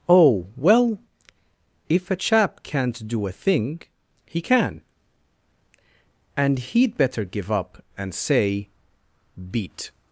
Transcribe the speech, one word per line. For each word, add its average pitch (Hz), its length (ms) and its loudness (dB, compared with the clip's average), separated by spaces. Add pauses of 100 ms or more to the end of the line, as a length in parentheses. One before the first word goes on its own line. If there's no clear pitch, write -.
"Oh, 139 460 6
well, 220 440 2 (880)
if 180 220 0
a 185 40 0
chap - 500 -2
can't 123 440 -4
do 107 200 -4
a 92 40 -6
thing 156 500 -2 (440)
he 170 160 -6
can; 143 420 -2 (1500)
and 139 240 0
he'd 233 380 0
better 123 260 -2
give 92 260 -6
up 98 340 -4 (120)
and 98 180 -6
say, 101 540 0 (840)
'Beat.'" - 420 -8 (200)